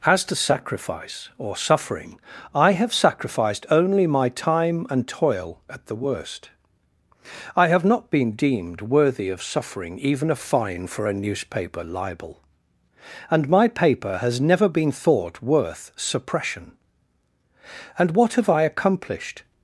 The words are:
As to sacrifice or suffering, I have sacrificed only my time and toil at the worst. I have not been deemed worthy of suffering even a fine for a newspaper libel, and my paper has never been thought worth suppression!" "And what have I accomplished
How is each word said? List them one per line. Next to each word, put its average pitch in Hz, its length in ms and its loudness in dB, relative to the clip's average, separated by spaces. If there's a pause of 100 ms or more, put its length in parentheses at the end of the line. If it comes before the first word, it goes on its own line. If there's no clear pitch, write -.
As 185 220 4
to 185 100 -4
sacrifice - 1000 -4
or 101 180 -8
suffering, - 640 -2 (360)
I 156 160 6
have 202 220 0
sacrificed - 760 0
only 185 380 4
my 135 220 2
time 165 600 0
and 127 200 0
toil 90 640 -2
at - 160 -18
the 113 80 -8
worst. 117 560 -8 (1040)
I 175 120 6
have 170 160 4
not 214 260 2
been 123 220 2
deemed 104 500 -2
worthy 120 480 2
of 92 120 -8
suffering 101 560 -6
even 143 320 0
a 143 40 0
fine 95 520 -2
for 104 220 -4
a 101 60 0
newspaper 98 720 -6
libel, 85 580 -10 (880)
and 160 180 2
my 202 200 6
paper 120 500 0
has 120 220 -2
never 175 260 4
been 156 240 2
thought 104 500 0
worth 120 540 -2
suppression!" - 800 -6 (1200)
"And 180 200 2
what 233 180 4
have 233 140 2
I 156 140 4
accomplished - 840 -2 (200)